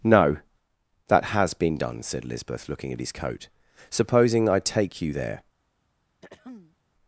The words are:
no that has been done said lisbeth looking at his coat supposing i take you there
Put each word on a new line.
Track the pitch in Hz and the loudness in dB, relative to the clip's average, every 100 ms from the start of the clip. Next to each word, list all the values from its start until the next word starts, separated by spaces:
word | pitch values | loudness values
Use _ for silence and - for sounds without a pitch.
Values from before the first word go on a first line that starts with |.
no | 113 110 76 76 _ _ _ _ _ _ - | 8 6 6 0 _ _ _ _ _ _ 2
that | 95 | 2
has | - 107 90 | 2 0 0
been | - 85 76 | 0 -2 -2
done | 62 57 | -6 -8
said | 57 71 | -10 -10
lisbeth | 62 60 - 60 - | -8 -10 -10 -12 -10
looking | 71 67 | -10 -10
at | 60 | -8
his | 62 | -10
coat | - 69 55 - _ _ _ - | -8 -10 -10 -16 _ _ _ -8
supposing | - 113 123 120 113 110 | -4 2 4 4 4 2
i | 95 | 2
take | - 110 98 - | 0 -2 -2 -4
you | 80 | -6
there | 71 58 50 _ _ _ _ _ _ _ _ - - 254 233 160 170 _ _ | -4 -6 -8 _ _ _ _ _ _ _ _ -20 -20 -20 -20 -20 _ _ _